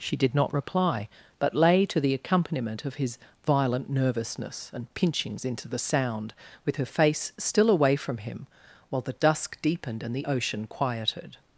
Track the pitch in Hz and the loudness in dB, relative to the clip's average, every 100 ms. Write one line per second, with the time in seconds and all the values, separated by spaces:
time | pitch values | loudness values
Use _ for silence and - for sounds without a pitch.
0 | - 135 135 143 131 143 - 185 185 117 | -4 0 2 2 0 0 -2 0 0 -2
1 | 98 - - _ 139 123 165 185 196 - | -6 -14 -20 _ -2 4 6 6 2 0
2 | 139 135 - 185 165 147 113 110 139 131 | 0 -2 2 2 2 -4 -4 -6 -8 -4
3 | 131 - - _ - 139 131 123 135 135 | -4 -4 -20 _ 2 4 4 0 -2 0
4 | 131 117 110 - 107 - - - 120 - | 2 0 -4 -8 -10 -10 -12 -10 -10 -2
5 | 175 - - 104 131 117 123 123 - 143 | 0 0 -6 -6 -4 -6 -6 -6 0 0
6 | 127 110 110 - - - - - 127 - | 0 -4 -8 -12 -20 -6 -4 -2 -2 4
7 | 151 156 - - - - 226 180 139 143 | 4 4 -8 -6 0 4 6 6 6 4
8 | - 117 110 117 135 _ - - _ 135 | -2 -6 -8 -10 -14 _ -20 -20 _ -4
9 | 127 123 156 156 - - 156 170 - 110 | -4 2 4 4 -6 -2 -2 -2 -6 -6
10 | 117 127 143 131 - 107 110 - 131 113 | -4 -4 -2 -2 -2 -6 -8 -2 -2 0
11 | 110 - - - _ | -4 -6 -14 -20 _